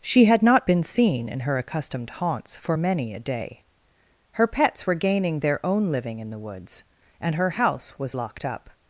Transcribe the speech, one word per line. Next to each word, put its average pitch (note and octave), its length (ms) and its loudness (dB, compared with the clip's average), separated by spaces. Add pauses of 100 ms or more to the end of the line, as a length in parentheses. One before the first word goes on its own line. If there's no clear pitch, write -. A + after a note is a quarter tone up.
She B3+ 240 6
had A3 160 6
not A#3+ 260 6
been F3+ 160 4
seen D3 460 0
in C3 120 -6
her C3+ 180 -2
accustomed B2+ 520 -6
haunts - 460 -4
for D#3+ 220 -2
many D#3+ 380 -2
a F#2+ 60 -10
day. A#2 440 -8 (680)
Her A3+ 160 2
pets - 380 0
were F3+ 80 2
gaining F3+ 460 0
their C#3+ 260 0
own G3 260 0
living A#2 280 -4
in A2 100 -10
the A2 80 -10
woods G2+ 460 -10 (360)
and E3 160 -2
her F3+ 160 0
house E3+ 460 -2
was C3+ 180 -6
locked A#2+ 300 -6
up. B2+ 260 -6 (200)